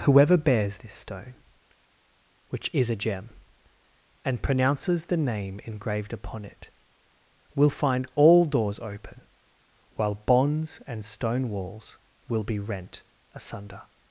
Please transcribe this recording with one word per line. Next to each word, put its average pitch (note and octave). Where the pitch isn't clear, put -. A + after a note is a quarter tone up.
Whoever C#3+
bears A#2
this -
stone, G#2+
which -
is B2+
a A#2
gem, G2+
and B2+
pronounces C#3+
the F3
name G#2
engraved G#2
upon A2
it, -
will C#3+
find B2+
all E3+
doors A2+
open, G#2
while G#2+
bonds C#3+
and A2
stone B2
walls G2+
will A2+
be G#2
rent G2+
asunder. G2+